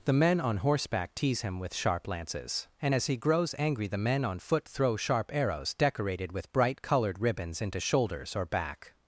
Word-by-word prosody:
The 140 - +3
men 165 +6 +6
on 115 -10 0
horseback 135 -8 0
tease 130 -5 0
him 95 -5 -5
with 90 -1 -7
sharp 85 0 0
lances, 85 -10 -4
and 140 -1 +3
as 130 -3 +2
he 135 - 0
grows 155 +3 +2
angry 145 -9 0
the 105 - -3
men 125 +7 +1
on 95 -8 -2
foot 160 - 0
throw 130 -4 +1
sharp 110 0 0
arrows 145 -2 0
decorated 100 - 0
with 95 -1 -8
bright 130 0 +3
colored 110 - +1
ribbons 95 -7 -1
into 100 -4 -3
shoulders - - 0
or - - -2
back. - - -4
120 Hz, 200 wpm, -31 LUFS, 95-140 Hz, -, men